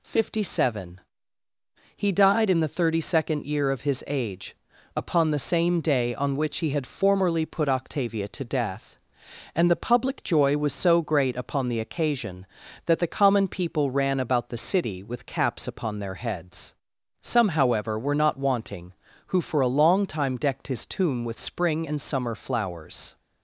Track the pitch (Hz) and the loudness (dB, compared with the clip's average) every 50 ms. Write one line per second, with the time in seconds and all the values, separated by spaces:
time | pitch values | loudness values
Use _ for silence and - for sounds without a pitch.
0 | _ - - 226 220 - - 220 202 - - - 147 123 110 107 92 87 90 92 | _ 0 0 0 0 2 -2 -4 -4 -2 0 2 2 2 2 -2 -8 -8 -12 -16
1 | _ _ _ _ _ _ _ _ _ _ _ _ _ _ _ _ _ _ _ _ | _ _ _ _ _ _ _ _ _ _ _ _ _ _ _ _ _ _ _ _
2 | - 202 180 196 196 196 202 226 220 190 175 165 160 147 - - 170 165 160 165 | -2 0 4 6 6 6 6 4 2 4 4 2 2 0 0 0 0 2 2 0
3 | 156 - - 160 151 - 156 147 - 139 147 147 143 135 135 127 - 143 131 - | -2 0 0 0 0 0 -4 -4 -2 -2 -2 0 2 0 0 0 0 -2 -2 -2
4 | - - 151 139 120 107 95 92 - - - _ _ _ _ - _ _ _ 123 | -4 -4 -2 -2 -2 -2 -4 -8 -10 -16 -16 _ _ _ _ -20 _ _ _ -6
5 | - - - 175 160 156 151 143 - - 175 165 170 175 175 170 - 160 139 127 | -6 0 0 2 2 2 0 -2 0 0 0 2 2 2 0 0 2 2 2 2
6 | 120 123 117 - 139 143 139 139 151 151 - - 165 151 135 147 127 - - - | 0 -2 -2 -2 -2 -2 0 0 -2 -2 -2 -2 -2 0 0 -2 -4 -4 -4 0
7 | 190 196 196 196 190 175 165 165 160 - - - 151 139 135 127 - - - 151 | 2 2 4 4 2 2 2 0 -2 -2 -2 -2 0 0 0 -2 -2 -4 -4 -4
8 | 123 113 117 107 98 104 - - 127 117 - 131 117 101 92 - - - - _ | -2 -2 -2 -4 -4 -4 -6 -8 -6 -2 -2 -2 -2 -2 -4 -8 -14 -20 -20 _
9 | _ _ _ _ - - - - - - _ 156 175 175 170 - - - 233 240 | _ _ _ _ -20 -20 -20 -20 -20 -6 _ 2 4 4 4 2 2 2 2 2
10 | 233 262 262 - _ - 175 151 143 139 143 147 147 147 - - - 180 170 170 | 2 -2 -4 -4 _ 0 2 4 4 4 2 0 0 -2 -2 0 2 4 4 4
11 | 156 - 156 143 135 131 117 123 123 - - 143 127 123 120 113 113 _ - - | 2 2 2 2 2 2 -2 -4 -8 -4 -2 -2 0 0 0 -2 -2 _ -2 -2
12 | 160 156 147 127 - 101 90 95 95 _ _ - - - - - _ - 165 - | 0 0 0 -2 -4 -8 -8 -8 -14 _ _ -20 -20 -20 -20 -10 _ 0 2 2
13 | 180 165 - - 208 196 202 202 196 185 - - 180 160 _ 156 147 135 127 139 | 2 -4 2 4 4 6 6 4 2 0 -2 -4 -4 -2 _ -2 -2 0 0 0
14 | 135 135 139 135 131 120 131 120 - _ 120 113 - - - 185 143 113 95 90 | 0 2 0 0 0 0 0 0 0 _ -8 -8 -6 0 0 0 0 0 -6 -6
15 | 98 113 120 - - - - 165 143 123 - - - - - - - 110 104 104 | -6 -8 -8 -8 -8 -8 -2 0 0 0 0 -4 -8 -8 -8 -4 -4 -4 -2 -2
16 | 101 95 92 - 123 120 101 85 87 90 - - - - _ _ _ _ _ _ | -4 -4 -6 -4 -4 -4 -4 -4 -8 -14 -18 -18 -18 -18 _ _ _ _ _ _
17 | _ _ _ _ - - - 240 233 196 151 156 135 123 120 107 101 113 107 110 | _ _ _ _ -14 0 2 4 4 4 2 2 2 4 2 0 0 -2 -4 -2
18 | 120 143 143 147 151 156 - - 135 135 131 117 107 - 101 87 87 90 - _ | -2 -2 0 2 2 2 0 0 0 0 0 0 -2 -6 -8 -8 -10 -12 -18 _
19 | _ - - - _ _ - 185 - - - 147 131 123 127 143 151 170 185 196 | _ -20 -20 -20 _ _ -2 -2 -2 0 0 2 2 2 4 4 4 4 4 4
20 | 202 185 - 156 143 135 127 120 - 143 131 _ _ - 131 117 - _ - - | 0 -2 -2 -2 -2 -2 0 0 0 -2 -2 _ _ -6 -6 -6 -6 _ -2 0
21 | 190 160 131 120 117 117 113 - - - _ - 175 170 151 160 165 151 151 143 | 0 0 0 0 -2 -4 -6 -6 -10 -12 _ 0 0 0 0 0 -2 -2 -4 -4
22 | - - - 131 127 120 113 - - - 131 117 104 92 87 82 78 85 - - | -4 -4 -4 -2 -2 -2 -4 -6 -4 -2 -2 -2 -2 -2 -6 -8 -12 -14 -14 -12
23 | - - - _ _ _ _ _ | -14 -14 -16 _ _ _ _ _